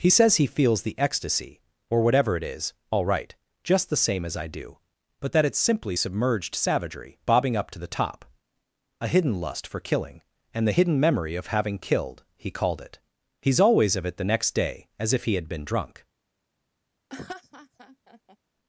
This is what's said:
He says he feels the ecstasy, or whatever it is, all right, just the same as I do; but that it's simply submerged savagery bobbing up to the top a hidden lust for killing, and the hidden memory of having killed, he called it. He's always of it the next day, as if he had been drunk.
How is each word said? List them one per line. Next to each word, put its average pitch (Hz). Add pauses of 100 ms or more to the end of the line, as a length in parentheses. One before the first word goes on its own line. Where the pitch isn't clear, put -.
He 180
says 214
he -
feels 120
the -
ecstasy, - (300)
or 117
whatever 117
it 80
is, 73 (180)
all 101
right, 90 (300)
just 185
the 143
same 95
as 82
I 82
do; 76 (420)
but 143
that 156
it's 139
simply 110
submerged 107
savagery 82
bobbing 120
up -
to -
the 82
top - (760)
a 117
hidden 120
lust 76
for 95
killing, 76 (300)
and 113
the 104
hidden 175
memory 98
of 87
having 107
killed, 76 (120)
he -
called 87
it. - (420)
He's 135
always 175
of 90
it 90
the 95
next 107
day, 78 (100)
as 110
if -
he 107
had 80
been 78
drunk. 92 (2750)